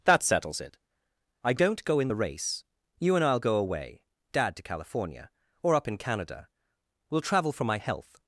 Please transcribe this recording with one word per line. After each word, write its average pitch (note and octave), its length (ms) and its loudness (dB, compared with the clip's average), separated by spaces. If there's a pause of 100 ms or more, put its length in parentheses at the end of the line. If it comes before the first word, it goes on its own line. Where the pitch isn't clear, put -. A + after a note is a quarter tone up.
"That F3 200 6
settles D#2+ 360 0
it. C2+ 180 -12 (640)
I B2 100 2
don't F#3 320 2
go D3+ 140 2
in C3 100 0
the A#2 80 0
race. E2+ 500 -4 (340)
You F#3 180 2
and E3 80 4
I'll C3 140 4
go A2 180 2
away, D#2+ 480 -4 (280)
dad A#2 240 -2
to - 60 -16
California, D#2+ 680 -6 (320)
or E3 120 4
up C#3+ 140 0
in G#2+ 100 -4
Canada. G#2+ 500 -6 (640)
We'll D#3 100 0
travel D#3+ 320 0
for - 120 -4
my G#2+ 140 0
health." - 380 -6 (100)